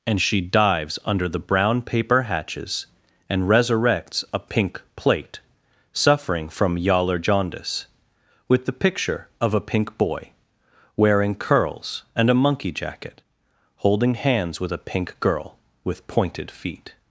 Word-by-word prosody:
And 105 -5 +1
she 100 +2 +3
dives 90 -5 +2
under 95 -4 0
the 90 - -4
brown 100 +7 +2
paper 120 +3 +2
hatches 115 - -4 0.4
and 95 -1 0
resurrects 115 +2 +3
a - - 0
pink - - -2
plate, - - 0 0.5
suffering 95 - +2
from 85 +1 0
yaller 90 0 +2
jaundice, 95 0 -1 0.6
with 125 0 +3
the 130 - -2
picture 185 +8 -1
of 115 -3 +1
a 105 - +2
pink 110 0 -2
boy, - - -2 0.7
wearing 105 -1 +4
curls - - 0
and 115 +1 +4
a 125 - +6
monkey 130 -7 +2
jacket, 75 - -8 0.6
holding 110 +5 +2
hands 110 - 0
with 90 -1 -4
a 85 - -2
pink 90 0 -6
girl - - -1 0.3
with - - -5
pointed - - -2
feet. - - -10
105 Hz, 135 wpm, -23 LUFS, 90-120 Hz, 0.7 s, a